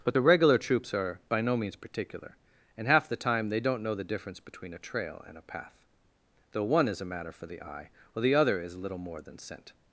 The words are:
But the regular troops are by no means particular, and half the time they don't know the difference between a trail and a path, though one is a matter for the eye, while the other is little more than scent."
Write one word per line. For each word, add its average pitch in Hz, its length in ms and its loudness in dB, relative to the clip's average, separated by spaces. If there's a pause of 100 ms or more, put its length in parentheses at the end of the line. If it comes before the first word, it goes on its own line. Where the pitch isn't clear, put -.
But 127 120 0
the 131 80 4
regular 156 360 8
troops - 360 0
are 92 340 -2
by 110 140 0
no 123 160 2
means 104 180 -2
particular, - 600 -10 (400)
and 113 100 -6
half 147 220 4
the 117 80 -2
time 113 320 0
they 107 100 0
don't 120 240 -2
know 110 120 -2
the 98 100 -4
difference 98 340 -6
between - 340 -14
a 80 60 -14
trail 90 480 -8
and 82 100 -18
a 80 60 -18
path, - 300 -12 (800)
though 107 100 -2
one 135 240 4
is 98 140 -4
a 95 40 -6
matter 85 280 -8
for - 140 -12
the 82 140 -10
eye, 73 280 -12 (240)
while 117 100 -2
the 131 120 4
other 123 260 4
is 87 160 -10
little 92 220 -6
more 85 220 -8
than 73 180 -18
scent." - 340 -16 (200)